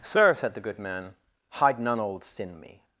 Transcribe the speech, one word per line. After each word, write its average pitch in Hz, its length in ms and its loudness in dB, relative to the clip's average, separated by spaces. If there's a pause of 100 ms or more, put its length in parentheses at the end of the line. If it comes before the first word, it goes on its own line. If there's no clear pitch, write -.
Sir, 208 320 6
said 117 220 -2
the 113 60 -8
good 104 180 -8
man, 92 320 -8 (380)
hide 139 300 2
none 120 200 0
old 98 240 -6
sin 90 360 -10
me. 90 220 -20 (180)